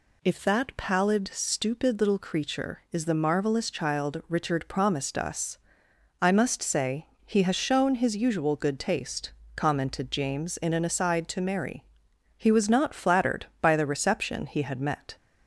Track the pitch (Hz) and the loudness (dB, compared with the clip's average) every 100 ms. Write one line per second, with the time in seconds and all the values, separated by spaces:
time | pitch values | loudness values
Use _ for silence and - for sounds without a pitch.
0 | _ _ 185 - 196 208 269 - - 185 | _ _ -2 0 0 0 0 -8 -2 0
1 | 202 214 196 - - - 214 233 254 208 | 2 0 -2 -6 -6 -2 -2 2 0 2
2 | 202 196 - 160 147 - - - _ 170 | 2 2 0 -4 -4 -6 -8 -10 _ -4
3 | 160 160 156 175 214 226 220 - 156 147 | 0 0 2 2 2 0 -2 -4 -2 -2
4 | 143 156 - 170 - 165 - - 208 151 | -2 -6 -4 -4 -2 -4 -2 0 2 0
5 | - - - - - - _ _ _ _ | -4 -4 -6 -6 -8 -10 _ _ _ _
6 | _ _ 180 196 247 - - 156 131 139 | _ _ 4 4 2 -2 -2 -2 0 -4
7 | - _ - 202 180 185 - 262 269 247 | -10 _ -2 2 2 0 2 2 4 2
8 | 247 208 247 196 147 147 147 143 - 160 | 0 0 0 0 0 0 -2 -2 -2 -2
9 | 127 - - - - - 156 143 135 - | -4 -10 -12 -18 -16 -2 0 2 -2 -4
10 | 135 - 139 139 170 - 165 165 170 - | -6 -4 -2 -4 -6 -4 -2 0 0 0
11 | 180 170 165 - 185 196 135 - _ _ | 0 0 -2 -4 -2 -2 -6 -10 _ _
12 | _ _ _ _ 220 220 202 240 302 - | _ _ _ _ 4 4 6 4 2 0
13 | 185 185 - - - _ 165 156 143 143 | 2 4 2 -4 -10 _ 2 4 0 0
14 | 196 220 - - 143 151 135 127 143 - | 0 0 -4 -6 -4 -4 -4 -2 -4 -4
15 | - - _ _ | -10 -20 _ _